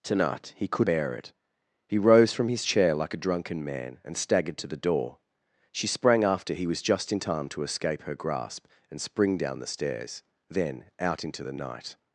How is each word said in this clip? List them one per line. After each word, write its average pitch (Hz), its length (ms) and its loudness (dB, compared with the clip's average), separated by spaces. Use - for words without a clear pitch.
Tonight 92 520 -2
he 101 120 -4
could 107 220 2
bear 78 300 0
it. - 180 -14
He 107 120 -2
rose 113 340 8
from 120 160 -2
his 120 160 -4
chair 90 300 4
like 78 200 -4
a 87 40 -8
drunken 87 460 -2
man, 64 400 -8
and 80 120 -10
staggered 85 420 0
to - 80 -10
the 73 100 -8
door. 71 420 0
She - 140 -6
sprang 117 380 4
after 92 320 0
he 87 100 -2
was 85 160 -2
just - 280 0
in 101 80 0
time 78 300 -2
to 76 140 -6
escape 78 400 -4
her 76 120 -8
grasp 71 520 -6
and 76 100 -12
spring 98 360 2
down 67 220 -4
the 62 80 -10
stairs; 62 560 -6
then, 78 360 -4
out 85 260 -2
into 76 180 -8
the 67 100 -8
night. 65 440 -10